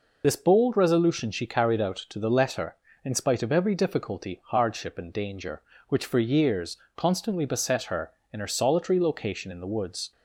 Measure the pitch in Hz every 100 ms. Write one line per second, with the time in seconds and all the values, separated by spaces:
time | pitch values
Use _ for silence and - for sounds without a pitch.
0 | _ _ 143 - - 202 247 214 175 170
1 | 170 - 117 - 117 - 117 113 101 95
2 | - 107 110 123 127 - 82 - _ _
3 | 135 123 - 120 120 156 196 190 185 123
4 | - 98 98 87 - 117 117 - 85 -
5 | 87 107 101 98 87 76 _ - _ -
6 | - 127 113 147 147 98 85 - _ -
7 | 170 185 - 180 139 123 - 123 - 85
8 | 80 _ _ 107 101 - 123 170 - 185
9 | 170 - 107 92 95 87 92 107 92 -
10 | - _